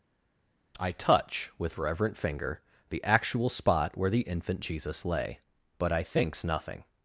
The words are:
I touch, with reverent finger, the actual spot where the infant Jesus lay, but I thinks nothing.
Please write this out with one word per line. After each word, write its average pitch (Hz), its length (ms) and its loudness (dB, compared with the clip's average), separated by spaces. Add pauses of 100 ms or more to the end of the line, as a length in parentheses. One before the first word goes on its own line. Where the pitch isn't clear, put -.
(760)
I 92 140 -2
touch, - 640 2
with 82 200 -2
reverent 82 380 0
finger, 71 460 -4 (280)
the - 140 -4
actual 113 460 2
spot 82 460 2
where 95 140 2
the 117 120 2
infant 82 380 -4
Jesus 76 440 -4
lay, 76 360 -2 (380)
but 87 140 2
I 82 100 2
thinks - 420 -2
nothing. 78 400 -4 (200)